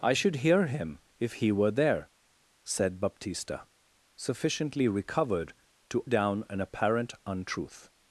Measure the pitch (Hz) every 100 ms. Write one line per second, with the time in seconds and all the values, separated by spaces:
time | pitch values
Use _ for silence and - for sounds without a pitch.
0 | 117 135 202 143 156 185 165 131 80 73
1 | _ _ 117 - 110 101 104 110 151 92
2 | - _ _ _ _ _ - - 98 92
3 | 98 _ 101 87 - 69 - _ _ _
4 | _ - - 127 156 - 151 143 123 101
5 | - - 143 90 82 - _ _ _ 123
6 | - 113 101 101 - 98 95 - 107 113
7 | 120 - - 92 90 - 76 - - _
8 | _